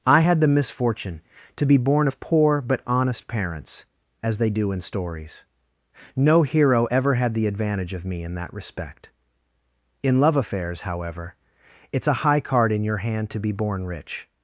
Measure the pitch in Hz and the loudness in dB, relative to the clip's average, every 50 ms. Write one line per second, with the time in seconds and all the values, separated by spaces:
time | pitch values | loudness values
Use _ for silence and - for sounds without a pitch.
0 | _ 127 139 160 160 175 175 156 156 143 143 143 143 - - - 123 117 107 - | _ 6 4 6 6 4 4 4 4 4 4 2 2 -2 -4 -2 -2 -2 -2 -2
1 | - 98 85 82 _ _ _ - - _ _ - 147 135 143 131 120 135 143 147 | -6 -8 -8 -10 _ _ _ -20 -20 _ _ -2 4 4 4 4 4 2 2 2
2 | 147 139 - _ - - 165 156 156 151 147 147 127 120 135 - _ - 123 127 | 2 0 -2 _ -4 0 2 4 4 4 4 0 0 -2 -4 -4 _ -2 0 0
3 | 127 127 120 - - - - 113 95 87 82 76 76 - - - - _ _ _ | 0 0 -2 -4 -8 -6 -4 -4 -2 -2 -4 -8 -10 -10 -12 -14 -14 _ _ _
4 | _ _ _ _ - 113 107 101 117 110 104 107 107 98 98 92 - - - 101 | _ _ _ _ -4 -4 0 0 0 0 2 0 0 0 -2 -4 -6 -6 -6 -4
5 | 90 87 82 80 78 78 - - _ _ _ _ _ _ _ _ _ _ _ - | -4 -4 -6 -8 -10 -14 -16 -20 _ _ _ _ _ _ _ _ _ _ _ -20
6 | - - _ 131 135 151 156 170 156 131 - 156 147 135 127 117 117 - 123 131 | -20 -8 _ 2 2 4 4 4 2 2 2 2 4 4 4 2 2 2 0 0
7 | 127 139 131 120 127 117 110 113 110 104 101 98 107 104 104 98 92 87 95 87 | 2 2 0 0 0 0 0 0 -2 -2 -2 -2 -2 -2 -2 -4 -4 -6 -6 -6
8 | 87 92 90 85 85 85 90 87 87 - - 101 - - _ - 82 73 71 _ | -6 -6 -6 -6 -6 -6 -6 -6 -8 -8 -10 -12 -12 -10 _ -8 -10 -10 -12 _
9 | - - _ _ _ _ _ _ _ _ _ _ _ _ _ _ _ _ _ _ | -20 -20 _ _ _ _ _ _ _ _ _ _ _ _ _ _ _ _ _ _
10 | - 131 127 131 139 156 151 147 117 - - 95 87 85 87 - - 95 87 87 | 0 2 4 4 4 4 2 2 -2 0 -4 -4 -4 -4 -6 -6 -6 -6 -6 -6
11 | 85 85 85 87 85 87 - _ _ _ _ _ _ _ - - _ _ - 131 | -6 -8 -8 -10 -12 -12 -14 _ _ _ _ _ _ _ -20 -20 _ _ -4 0
12 | - 151 135 117 - 151 147 151 - - 135 123 117 110 107 104 107 107 107 95 | 0 0 0 2 2 2 2 2 0 0 2 2 2 2 2 0 0 -2 -2 -2
13 | 92 117 110 110 110 107 - 107 101 107 101 98 110 104 98 95 92 90 87 78 | -2 -4 -2 -4 -4 -4 -6 -4 -2 -2 -2 -2 -2 -2 -2 -4 -4 -6 -8 -8
14 | - - - - - _ _ _ | -10 -12 -14 -14 -14 _ _ _